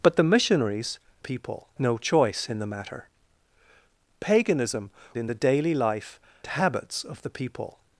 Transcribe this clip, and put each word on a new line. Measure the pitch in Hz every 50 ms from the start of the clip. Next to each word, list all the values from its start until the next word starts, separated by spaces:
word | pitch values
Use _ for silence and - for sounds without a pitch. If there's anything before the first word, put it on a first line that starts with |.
| -
But | 175 -
the | - 165
missionaries | 160 202 240 - - 214 156 117 104 101 107 117 - - - _ _ _ _
people | - - 131 120 - - 107 - - _ _ -
no | 135 123 117 113
choice | - - 165 160 135 107 98 - - -
in | 117 107
the | 107
matter. | 104 104 101 98 - - - - _ _ _ _ _ _ _ _ _ _ _ _ _ _ _ _ _ _ _ _ _ _ _
Paganism | - - 214 226 226 - 175 139 120 110 - 110 101 98 _ - - - _
in | 120 117
the | 113 120
daily | 107 - 131 135 143 147 170 160
life | 139 120 110 107 104 - - - _ _ _ _ _ -
habits | - - 143 190 180 123 110 - _ - - -
of | - - -
the | - 120
people. | _ - 131 120 _ - 107 - - _ _ _ _